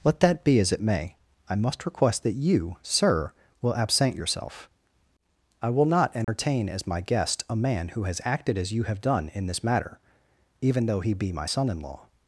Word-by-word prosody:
"Let 150 +2 +3
that 175 -2 +5
be 140 -5 +6
as 95 -3 +3
it - - 0
may, 95 -6 -1 0.3
I - - -4
must 110 +7 -1
request 135 - +1
that - - 0
you, 130 - +1
sir, - - +2 0.3
will 120 -1 0
absent 120 +3 +3
yourself. - - -4 0.9
I 115 - -1
will 140 +5 +4
not 170 -1 +3
entertain 115 0 -1
as 95 +1 -7
my 85 0 -3
guest - - 0
a 115 - -4
man 110 -7 -1
who 100 +4 -5
has 90 -2 -3
acted 130 -2 -1
as 95 +3 -3
you 115 +1 0
have 110 -2 -4
done 125 - 0
in 100 -1 -4
this 90 +2 -4
matter, 120 +1 -1 0.6
even 130 -3 +2
though 105 -4 0
he 110 +2 0
be 100 -1 -4
my 80 -3 -6
son 135 - 0
in 85 -8 -5
law." 70 -2 -14
115 Hz, 205 wpm, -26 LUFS, 95-130 Hz, 0.9 s, be